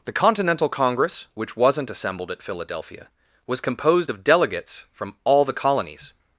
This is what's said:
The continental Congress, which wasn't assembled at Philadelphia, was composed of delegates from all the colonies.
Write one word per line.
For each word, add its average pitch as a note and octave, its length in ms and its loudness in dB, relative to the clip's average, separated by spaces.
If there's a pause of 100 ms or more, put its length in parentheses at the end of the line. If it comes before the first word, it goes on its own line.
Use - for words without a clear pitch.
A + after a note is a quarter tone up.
The - 60 -8
continental F3+ 560 2
Congress, C3 680 -2
which A2 200 -8
wasn't C3 360 2
assembled F#2 400 -6
at F2+ 100 -8
Philadelphia, E2+ 680 -10 (360)
was B2 160 -4
composed D3+ 500 2
of G2 140 -8
delegates C#3 720 2
from G2+ 220 -10 (100)
all C#3+ 180 6
the C3+ 80 0
colonies. A2 640 -2 (240)